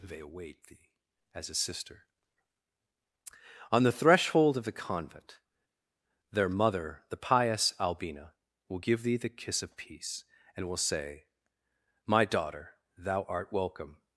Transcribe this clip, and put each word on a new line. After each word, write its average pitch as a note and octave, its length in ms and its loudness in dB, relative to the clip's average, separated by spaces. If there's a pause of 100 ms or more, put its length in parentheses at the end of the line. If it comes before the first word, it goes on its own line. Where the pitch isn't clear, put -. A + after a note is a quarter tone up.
They E2 160 -14
await D#2 480 -16
thee - 240 -20 (420)
as D#2+ 160 -10
a D#2+ 60 -12
sister. - 480 -6 (1700)
On A#2+ 120 6
the B2 80 6
threshold D#3 680 6
of A#2 80 -4
the A2+ 60 -2
convent, - 680 -8 (920)
their G2+ 180 2
mother, F#2 600 0
the F2+ 80 -6
pious A#2+ 640 2
Albina, E2 540 -4 (340)
will F#2 120 -8
give A#2 240 0
thee A#2+ 160 0
the A#2 120 -6
kiss - 320 -6
of - 140 -14
peace - 480 -14 (320)
and F#2+ 120 -6
will F2 100 -4
say, D2 460 -4 (840)
'My A2 180 4
daughter, D#2 520 -4 (200)
thou F#2+ 280 -2
art F2+ 280 -6
welcome! F2 500 -4 (140)